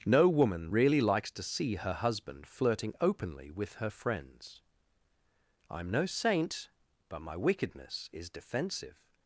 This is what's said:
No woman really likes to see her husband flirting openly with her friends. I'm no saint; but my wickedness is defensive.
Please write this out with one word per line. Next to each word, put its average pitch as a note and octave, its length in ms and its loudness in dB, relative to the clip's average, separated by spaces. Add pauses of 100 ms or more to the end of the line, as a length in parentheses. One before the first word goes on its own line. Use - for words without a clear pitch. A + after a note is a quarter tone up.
No C#3 220 8
woman G2+ 460 4
really C3+ 300 6
likes G#2 320 2
to G2 100 -10
see B2 320 -2
her F#2 200 -4
husband E2 520 -4
flirting A2+ 540 -2
openly D#2+ 480 -2
with F#2+ 260 -6
her A2 140 -4
friends. C2+ 720 -8 (1080)
I'm F2 180 -8
no C3 160 0
saint; F#3 640 -2 (400)
but D#2 140 -8
my D#2 120 -8
wickedness F#2+ 800 -4
is F2 160 -10
defensive. - 720 -8 (260)